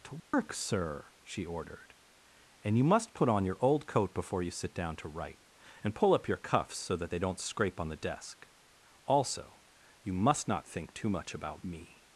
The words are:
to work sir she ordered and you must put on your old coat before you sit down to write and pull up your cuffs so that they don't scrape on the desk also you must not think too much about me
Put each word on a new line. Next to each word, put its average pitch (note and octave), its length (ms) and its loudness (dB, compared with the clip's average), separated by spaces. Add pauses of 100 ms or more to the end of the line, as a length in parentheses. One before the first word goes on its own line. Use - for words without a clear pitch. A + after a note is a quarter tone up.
to - 120 -14
work - 360 -2
sir D#2+ 600 -4 (100)
she - 220 -6
ordered E2 480 -8 (680)
and G#2+ 140 4
you B2 60 6
must G#3 300 4
put C3+ 160 4
on G2+ 160 4
your F#2 140 0
old D3 280 4
coat G#2 260 2
before F#2 280 -2
you F2 100 -2
sit - 220 -8
down E2 240 -4
to - 100 -12
write D#2 320 -10 (440)
and G#2 120 -2
pull G3 180 6
up C3+ 140 2
your F#2+ 100 2
cuffs - 400 -2
so - 180 -2
that E2+ 180 -4
they F2+ 80 -2
don't F#2 200 0
scrape - 420 -2
on D#2+ 80 -2
the D#2 80 -6
desk - 520 -10 (580)
also - 560 0 (400)
you F#2+ 100 -2
must A2 340 2
not G#2 220 -2
think - 260 -8
too - 140 -2
much F2+ 260 -2
about D#2 300 -8
me F2 420 -12 (120)